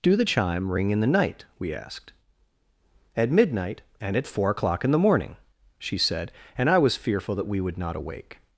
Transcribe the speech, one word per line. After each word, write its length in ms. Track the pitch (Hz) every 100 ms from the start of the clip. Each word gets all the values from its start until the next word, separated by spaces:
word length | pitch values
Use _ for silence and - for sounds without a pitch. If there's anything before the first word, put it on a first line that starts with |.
"Do 140 | 175
the 100 | 208
chime 480 | 226 - 90 87 95
ring 200 | 92 98
in 100 | 104
the 60 | 113
night?" 380 | 190 170 - - _
we 140 | 87
asked. 380 | 76 - - - _ _ _ _ _ _ _ _ _ _ -
"At 140 | 117
midnight 500 | 175 226 107 90 - _ _
and 160 | 98
at 120 | 104 -
four 240 | - 98
o'clock 340 | 104 98 85
in 60 | 131
the 80 | 151
morning," 380 | 208 143 69 - _ _ _ _
she 200 | - 98
said, 340 | - 82 85 - - -
and 120 | 127
I 100 | 185
was 180 | 135 -
fearful 380 | - 98 -
that 120 | 98 101
we 140 | 98
would 160 | 90 87
not 180 | 85
awake. 440 | 82 73 69 - - _